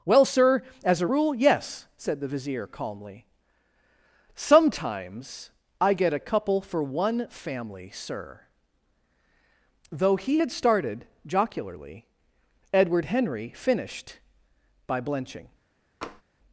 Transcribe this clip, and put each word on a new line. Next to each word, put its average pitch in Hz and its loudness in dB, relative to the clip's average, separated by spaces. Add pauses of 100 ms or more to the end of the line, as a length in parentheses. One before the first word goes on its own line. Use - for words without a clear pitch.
"Well, 254 8
sir, 254 4 (200)
as 180 2
a 175 0
rule, 294 2
yes," 226 0 (100)
said 147 -6
the 139 -6
vizier, 131 -4
calmly. 104 -12 (1080)
"Sometimes 123 2 (320)
I 196 4
get 170 2
a 143 -2
couple 196 0
for 165 -4
one 196 -2
family, 107 -10
sir." 92 -12 (1500)
Though 190 2
he 277 0
had 311 0
started 156 0 (180)
jocularly, 107 -6 (680)
Edward 175 2
Henry 165 -2
finished - -4 (680)
by 127 -2
blenching. 127 -8 (1040)